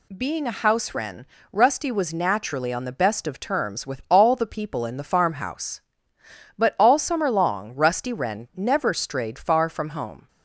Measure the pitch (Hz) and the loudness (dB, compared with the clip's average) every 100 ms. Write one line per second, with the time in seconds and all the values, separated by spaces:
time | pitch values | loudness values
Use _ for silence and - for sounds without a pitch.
0 | _ 190 254 320 285 202 214 226 - 127 | _ -6 -4 -2 -4 0 2 2 -2 -6
1 | 107 92 - _ _ 190 254 - 277 208 | -6 -8 -16 _ _ 2 4 4 -2 -2
2 | 160 165 175 214 - 135 123 123 127 131 | -2 -2 0 0 -2 -4 -2 -4 -6 2
3 | 185 220 156 131 - 190 107 98 - 135 | 2 2 -6 -8 -6 -4 -4 -6 -10 -10
4 | - 185 226 247 220 - 208 127 117 127 | 4 6 6 4 -2 -4 -6 -4 -4 -6
5 | 147 180 175 139 92 - - - _ _ | 0 2 2 0 -8 -8 -12 -12 _ _
6 | _ _ - - - - 226 - 214 302 | _ _ -20 -20 -20 -2 -2 4 6 6
7 | - 330 294 208 160 101 107 131 156 - | 2 -2 0 2 2 0 -10 2 2 2
8 | 247 208 120 104 120 180 214 294 247 165 | -8 -6 -6 -6 -12 -6 0 0 0 -2
9 | - 131 113 127 - 160 160 - 151 151 | -4 -4 -4 -6 0 2 2 -2 -6 -6
10 | 113 78 _ _ | -8 -10 _ _